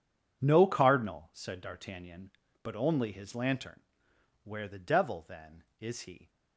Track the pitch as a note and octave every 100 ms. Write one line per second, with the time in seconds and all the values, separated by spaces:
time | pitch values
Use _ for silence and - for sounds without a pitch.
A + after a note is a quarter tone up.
0 | _ _ _ _ C3+ D#3 F#3+ - C3 C3+
1 | G#2+ D#2 D#2+ - - F#2 F#2 F2+ - F#2
2 | F2 E2+ G2 _ _ _ A2+ G#2+ C#3 D3+
3 | A2+ G2 G2+ A#2+ B2+ C3 - - _ _
4 | _ _ _ _ G#2 G#2+ G#2 G2 F2+ D#3+
5 | D#3+ F2 D#2 E2+ D#2 E2 _ _ A2 A#2+
6 | - F2+ - _ _